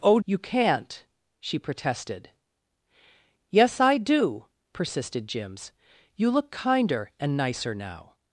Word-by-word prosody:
"Oh, 210 +3 +7
You 195 0 0
can't," 230 +5 0 0.3
she - - -4
protested. - - -6 1.2
"Yes, 230 +7 +6
I 265 +2 +6
do," 290 +5 +1 0.3
persisted 130 - -5
Jims. 100 -4 -9 0.4
"You 225 +4 +2
look 290 +3 0
kinder 255 - 0
and 145 0 -1
nicer 125 -4 -2
now." 100 -5 -13
195 Hz, 115 wpm, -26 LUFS, -, 1.2 s, Oh